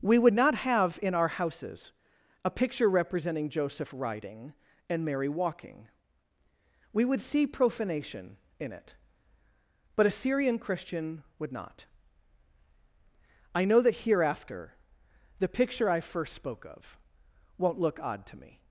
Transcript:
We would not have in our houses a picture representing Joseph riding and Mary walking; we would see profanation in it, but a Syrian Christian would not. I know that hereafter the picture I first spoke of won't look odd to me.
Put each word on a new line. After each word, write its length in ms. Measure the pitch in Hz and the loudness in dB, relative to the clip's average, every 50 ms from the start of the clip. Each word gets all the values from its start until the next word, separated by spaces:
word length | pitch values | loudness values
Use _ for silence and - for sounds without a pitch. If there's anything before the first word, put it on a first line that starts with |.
We 160 | - 190 233 | 6 6 6
would 160 | 240 226 240 202 | 8 8 8 6
not 220 | 226 254 294 254 | 8 4 4 2
have 440 | - - 262 247 220 190 175 165 - | 0 0 0 2 4 2 2 0 -2
in 120 | 208 190 180 | -2 0 2
our 140 | 170 170 | 2 0
houses 640 | 156 - - 180 165 - - - 101 98 - - - _ _ _ _ _ _ _ _ _ _ - | 0 0 -2 -2 -4 -4 -6 -10 -10 -10 -12 -16 -18 _ _ _ _ _ _ _ _ _ _ -6
a 60 | 185 | -6
picture 400 | - - 254 254 - - 247 202 | -2 -2 -2 -2 2 2 2 4
representing 600 | 185 180 170 175 185 175 143 175 160 156 151 147 | 4 4 2 2 -4 -4 -2 -2 -4 -2 -4 -2
Joseph 420 | - 160 147 139 - - 147 - - | -2 -2 -2 -2 -4 -6 -8 -8 -6
riding 600 | 127 131 117 110 107 - 95 107 110 117 147 - _ _ _ _ _ _ - | -6 -4 -4 -4 -6 -10 -12 -14 -14 -16 -16 -18 _ _ _ _ _ _ -4
and 160 | 170 165 160 | -4 -2 -2
Mary 240 | 156 139 135 139 143 | -2 -2 -2 -2 -2
walking; 580 | 147 165 180 170 - - - - - - 113 - _ _ _ _ _ _ _ _ _ _ _ _ _ _ _ _ _ _ _ _ | -2 -2 -2 -4 -4 -6 -16 -18 -18 -20 -20 -20 _ _ _ _ _ _ _ _ _ _ _ _ _ _ _ _ _ _ _ _
we 140 | - 208 240 | 0 0 2
would 160 | 247 269 208 | 2 0 -2
see 240 | - - - 294 294 | -2 0 2 2 2
profanation 920 | 285 - - 262 233 - - 220 196 165 147 139 - - 104 90 90 104 _ _ _ _ _ | 2 2 2 2 2 2 -2 -4 -4 -2 -4 -6 -8 -10 -12 -12 -14 -18 _ _ _ _ _
in 120 | 151 120 | -10 -8
it, 240 | 98 87 _ - - _ _ _ _ _ _ _ _ _ _ _ _ _ _ _ _ _ _ _ _ | -8 -12 _ -20 -20 _ _ _ _ _ _ _ _ _ _ _ _ _ _ _ _ _ _ _ _
but 100 | - 208 | 2 2
a 60 | 208 | 2
Syrian 480 | 196 - - 262 269 277 277 254 233 233 | 2 0 -2 0 0 2 2 0 0 -2
Christian 640 | - - 190 - - - 190 165 160 156 160 156 - - _ | -2 -4 -6 -4 -4 -8 -6 -6 -6 -6 -8 -10 -14 -20 _
would 140 | _ 160 131 | _ -8 -8
not. 340 | 131 110 87 87 - - - _ _ _ _ _ _ _ _ _ _ _ _ _ _ _ _ _ _ _ _ _ _ _ _ _ _ _ _ _ _ _ _ _ - | -8 -10 -10 -12 -16 -20 -20 _ _ _ _ _ _ _ _ _ _ _ _ _ _ _ _ _ _ _ _ _ _ _ _ _ _ _ _ _ _ _ _ _ -2
I 100 | 175 185 | -2 2
know 180 | 196 220 240 | 6 6 6
that 160 | 240 247 202 | 6 6 2
hereafter 760 | - - 226 214 180 165 147 160 - - - 104 90 82 - - - _ _ - _ _ _ _ - _ _ - - | 2 2 2 4 4 4 2 0 -4 -8 -12 -12 -12 -12 -14 -18 -20 _ _ -20 _ _ _ _ -20 _ _ -4 -4
the 80 | - | -4
picture 420 | - - - 254 247 - - 233 202 | -2 2 0 0 0 2 0 0 2
I 120 | 170 170 | 2 0
first 320 | 165 - - 175 156 - - | -2 -4 -6 -6 -6 -6 -10
spoke 320 | - - 139 113 - - | -10 -8 -10 -10 -10 -14
of 320 | 78 - - - - - - _ _ _ _ _ - _ - _ _ - | -18 -18 -18 -20 -20 -20 -20 _ _ _ _ _ -20 _ -20 _ _ -6
won't 220 | - 180 180 165 - | -2 -2 -2 0 0
look 200 | 170 156 147 - | 0 -2 -2 -2
odd 260 | - 127 107 98 95 | -6 -6 -6 -8 -10
to 100 | - - | -16 -20
me. 220 | 80 - - - _ _ _ | -20 -20 -20 -20 _ _ _